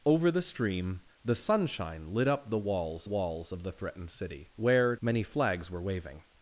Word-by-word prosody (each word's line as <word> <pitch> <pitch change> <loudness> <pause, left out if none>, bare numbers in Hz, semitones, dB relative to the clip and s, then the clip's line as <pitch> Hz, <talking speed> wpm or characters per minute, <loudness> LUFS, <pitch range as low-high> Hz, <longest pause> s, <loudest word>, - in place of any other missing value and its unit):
Over 165 +4 +6
the 180 +1 +2
stream 95 - -1 0.2
the 120 +1 +2
sunshine 100 - +1
lit 115 +9 +2
up 140 -4 +1
the 110 - +1
walls 90 -5 -2
walls 85 -5 -3
of 90 -1 -8
the 95 - -5
threatened 85 -1 -9
city, - - -8
where, 120 +1 +5
many 115 -1 +2
flags 95 -9 0
were 90 -1 -6
waving. 95 -1 -6
100 Hz, 180 wpm, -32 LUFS, 90-125 Hz, 0.2 s, Over